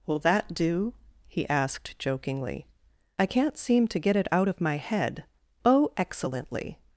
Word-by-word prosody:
"Will 155 -1 -1
that 170 +4 +2
do?" 170 +7 0 0.3
he 165 -5 -4
asked 135 -2 -1
jokingly. 135 -1 -4 0.5
"I 195 - +5
can't 260 +7 +1
seem 240 -2 +4
to 215 -5 -3
get 200 +5 +3
it 195 - +2
out 185 +3 +4
of 185 -1 -2
my 155 -3 +1
head." 215 +7 -2 0.4
"Oh, 270 +4 +6
excellently! 130 -8 -5
180 Hz, 155 wpm, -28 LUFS, 145-215 Hz, 0.5 s, Oh